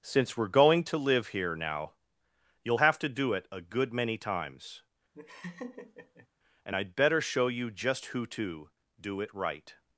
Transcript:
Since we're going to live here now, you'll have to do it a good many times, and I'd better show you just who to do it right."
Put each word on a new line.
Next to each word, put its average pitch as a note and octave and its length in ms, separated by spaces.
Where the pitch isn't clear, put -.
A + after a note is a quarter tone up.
Since - 320
we're A2+ 120
going D3+ 380
to - 120
live C3+ 300
here F2+ 280
now, D#2 380
you'll A#2 160
have D3+ 240
to D#3 80
do B2+ 240
it F#2+ 180
a F#2+ 100
good A2+ 320
many A#2 240
times, E2 680
and G2 100
I'd F#2+ 220
better D3+ 260
show B2+ 280
you A#2+ 200
just A2+ 380
who A#2+ 200
to E2 440
do G2 220
it G#2 100
right." E2 440